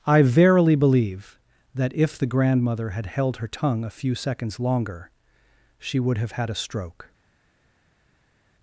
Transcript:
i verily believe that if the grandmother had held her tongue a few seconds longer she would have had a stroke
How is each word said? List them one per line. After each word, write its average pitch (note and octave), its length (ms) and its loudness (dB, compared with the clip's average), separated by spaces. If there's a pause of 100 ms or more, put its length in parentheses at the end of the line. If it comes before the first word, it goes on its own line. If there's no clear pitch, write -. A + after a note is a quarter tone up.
i D3+ 160 6
verily E3 500 6
believe B2+ 640 0 (380)
that B2+ 180 -4
if D3+ 240 -2
the - 80 -2
grandmother A#2+ 640 0
had G#2 160 -8
held C3 320 -4
her A2+ 100 -8
tongue A#2 360 -4
a A2 80 -8
few B2+ 240 -4
seconds A#2 440 -8
longer A#2 520 -4 (640)
she - 220 -6
would B2 180 0
have A2+ 160 -4
had A#2 160 -6
a G#2+ 60 -6
stroke - 520 -10 (1600)